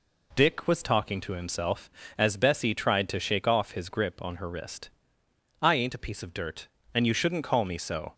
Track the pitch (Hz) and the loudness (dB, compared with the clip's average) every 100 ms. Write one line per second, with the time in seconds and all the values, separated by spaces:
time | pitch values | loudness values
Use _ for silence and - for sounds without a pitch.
0 | _ _ _ - 151 - - 170 - 113 | _ _ _ 4 4 4 0 0 2 2
1 | - 98 - 90 87 - 85 104 - - | 2 -6 -4 -6 -4 -2 -2 -2 -6 -20
2 | - - 107 98 127 151 120 104 - 98 | -14 0 0 4 2 4 0 0 2 2
3 | 98 98 - 101 - 117 101 - 90 - | 0 -2 0 0 2 2 0 -6 -4 -2
4 | 98 - 90 87 90 85 - - - _ | -2 -2 -8 -6 -6 -8 -10 -12 -16 _
5 | _ _ _ _ _ _ 156 151 123 123 | _ _ _ _ _ _ 2 2 0 -4
6 | - 101 90 92 80 - - _ - 123 | -10 -10 -8 -6 -6 -8 -18 _ -4 2
7 | 120 113 170 175 - 127 95 85 - 82 | 2 2 0 -2 0 0 2 -4 -6 -6
8 | 78 | -6